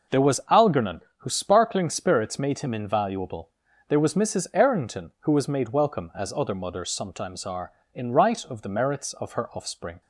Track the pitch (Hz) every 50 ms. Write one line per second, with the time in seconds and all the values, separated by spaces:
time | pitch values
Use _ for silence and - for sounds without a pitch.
0 | _ _ - 135 135 143 131 - - - 175 202 233 208 151 139 113 95 85 -
1 | - _ _ _ - 131 - - - - 196 220 226 226 - 196 180 143 - -
2 | _ 185 165 117 107 107 - - 139 143 139 - - 127 113 107 104 98 110 104
3 | 104 98 98 95 92 - - 85 - _ _ _ _ _ _ _ _ _ 147 147
4 | 156 147 - 185 214 214 - 196 170 - - 180 233 277 254 185 123 104 - 98
5 | 85 78 _ _ _ 156 151 147 135 - 143 139 123 107 113 147 147 143 - -
6 | 90 82 - - 101 95 123 143 135 110 101 95 92 90 87 92 87 - - -
7 | 110 98 - - 107 92 92 87 - 98 92 90 90 - _ _ _ _ _ -
8 | 127 120 123 151 185 226 233 - - - 127 107 - 101 98 104 127 139 143 -
9 | - - - - 107 - - - 117 - - - - - - _ - 85 85 92
10 | _